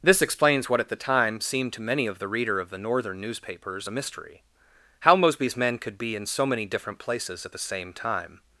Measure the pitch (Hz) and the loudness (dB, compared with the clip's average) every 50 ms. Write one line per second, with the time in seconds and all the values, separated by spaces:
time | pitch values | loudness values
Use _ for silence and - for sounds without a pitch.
0 | - 165 190 - 156 - - - 151 147 143 139 120 - 123 117 110 - 113 - | 8 8 6 6 4 0 2 4 4 4 4 4 2 2 0 0 2 -2 -4 -6
1 | - - 131 131 117 110 107 107 - - - 131 131 123 - - 110 113 127 147 | 0 2 4 4 4 2 0 -2 -4 -4 -2 -2 -2 -4 -6 -6 -4 -2 0 0
2 | 127 107 95 - 101 98 107 117 120 113 101 95 90 87 95 95 101 113 123 127 | 0 -2 -4 -4 -6 -4 -2 -2 0 0 0 -2 -2 -4 -8 -8 -4 -2 -2 0
3 | 117 104 95 95 101 113 113 - - - 90 85 - 101 92 98 98 101 107 131 | -2 -4 -8 -8 -8 -8 -8 -8 -10 -12 -12 -10 -10 -10 -10 -8 -8 -6 -6 -6
4 | 143 - - - - 73 71 - _ _ _ _ _ _ _ _ _ _ _ _ | -6 -8 -10 -12 -16 -16 -20 -20 _ _ _ _ _ _ _ _ _ _ _ _
5 | - 160 175 190 180 165 147 - 139 123 - 123 123 123 120 117 - 120 101 98 | 6 6 6 8 6 4 4 2 -2 -2 0 0 0 0 0 -2 -6 -10 -8 -6
6 | 120 117 110 104 104 - - - 139 139 127 113 107 95 - 110 - 110 104 _ | -6 -4 -4 -6 -6 -6 -2 0 0 0 0 -2 -2 -4 -4 -4 -4 -6 -10 _
7 | - - 123 113 - - 90 87 - - - 92 - - 98 95 90 92 90 - | -6 -4 -4 -4 -4 -8 -10 -10 -12 -12 -10 -10 -8 -6 -6 -6 -8 -10 -12 -8
8 | - 113 110 90 85 82 80 - _ _ _ _ | -4 -2 -2 -4 -4 -8 -18 -20 _ _ _ _